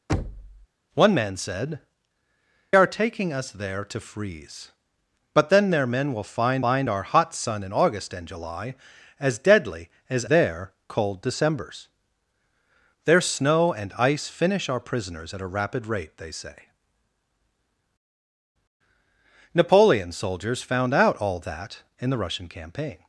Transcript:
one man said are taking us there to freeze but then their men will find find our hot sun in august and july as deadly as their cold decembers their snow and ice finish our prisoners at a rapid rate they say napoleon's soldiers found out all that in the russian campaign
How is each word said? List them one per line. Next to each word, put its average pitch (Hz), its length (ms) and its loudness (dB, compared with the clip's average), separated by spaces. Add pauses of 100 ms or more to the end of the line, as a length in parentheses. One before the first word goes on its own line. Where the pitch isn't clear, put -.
(920)
one 196 200 6
man 104 220 -2
said 113 440 -8 (960)
are 190 120 10
taking 208 460 -2
us 131 180 -6
there 98 340 -6
to - 140 -8
freeze 90 720 -12 (600)
but 151 160 4
then 196 220 6
their 143 160 2
men 135 260 -2
will 104 220 -8
find 127 300 2
find 127 300 0
our 98 140 -2
hot 160 320 2
sun 107 280 -6
in 95 100 -10
august 123 400 -2
and 85 160 -10
july 87 460 -10 (440)
as 135 200 0
deadly 120 500 2 (200)
as 120 200 -2
their 95 440 2 (160)
cold 101 340 -2
decembers 135 680 -4 (1160)
their 170 160 6
snow 165 540 0
and 104 200 -8
ice 139 340 0
finish 180 400 -2
our 123 120 -2
prisoners 90 540 -8
at 95 80 -8
a 92 100 -8
rapid 101 340 -4
rate 104 320 -6
they 80 140 -12
say - 340 -16 (3000)
napoleon's 165 600 6
soldiers 101 460 -4
found 127 320 0
out 196 220 4
all 95 240 -4
that 85 420 -12 (160)
in 123 120 -2
the 135 80 -2
russian 87 300 -6
campaign 90 500 -12 (100)